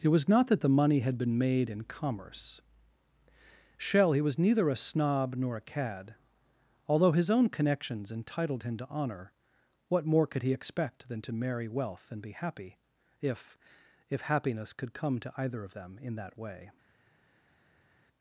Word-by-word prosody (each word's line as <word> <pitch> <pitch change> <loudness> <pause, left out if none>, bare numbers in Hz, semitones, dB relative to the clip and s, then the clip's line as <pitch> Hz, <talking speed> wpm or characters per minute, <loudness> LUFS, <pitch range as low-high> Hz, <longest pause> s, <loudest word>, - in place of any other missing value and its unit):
It - - +3
was 155 -2 +5
not 235 +6 +7
that 215 -5 +4
the 145 - +3
money 145 +1 +6
had 130 +1 -1
been 120 -1 0
made 130 -1 +2
in 110 0 -7
commerce; 110 - -7 1.2
shell 195 -5 +5
he 140 - +3
was 150 0 0
neither 210 +1 +5
a 140 - +2
snob 140 -4 0
nor 125 -2 -2
a - - -11
cad. 110 -5 -7 0.7
Although 160 +5 +6
his 175 +4 +3
own 235 +2 +6
connections 145 - -2
entitled 125 +3 -4
him 120 -1 -5
to 125 - -9
honor, 120 -11 -6 0.6
what 180 -3 +2
more 160 0 +5
could 135 -2 -5
he 130 +2 +1
expect 130 -2 -5
than 120 -3 -7
to 120 - -9
marry 120 0 -3
wealth 125 +1 -5
and 110 - -10
be 105 0 -12
happy, 105 - -9 0.4
if, - - -5 0.5
if 140 - -3
happiness 135 -8 -1
could 125 -4 -9
come 140 -6 -2
to - - -10
either 125 -4 -4
of 95 -2 -14
them 95 -1 -14
in 120 -4 -7
that 110 - -11
way. 105 -6 -13
130 Hz, 170 wpm, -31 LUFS, 115-150 Hz, 1.2 s, not